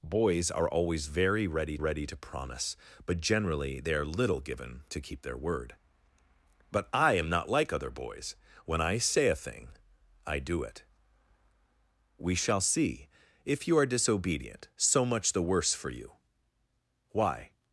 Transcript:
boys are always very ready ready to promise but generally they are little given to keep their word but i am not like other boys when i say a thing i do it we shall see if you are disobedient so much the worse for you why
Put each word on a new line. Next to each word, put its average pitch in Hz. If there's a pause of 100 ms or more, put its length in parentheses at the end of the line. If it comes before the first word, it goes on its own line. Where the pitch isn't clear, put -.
boys 87
are 82
always 82
very 95
ready 78
ready 76
to 76
promise 64 (280)
but 87
generally 78
they 78
are 73
little 87
given 62
to -
keep -
their 62
word 65 (960)
but 101
i 139
am 80
not 85
like 147
other 62
boys 62 (300)
when 80
i 90
say 139
a 82
thing 55 (580)
i 76
do 73
it - (1300)
we 90
shall 98
see - (360)
if 143
you 165
are 143
disobedient 92 (100)
so -
much 117
the 95
worse 87
for -
you 58 (1000)
why 90 (220)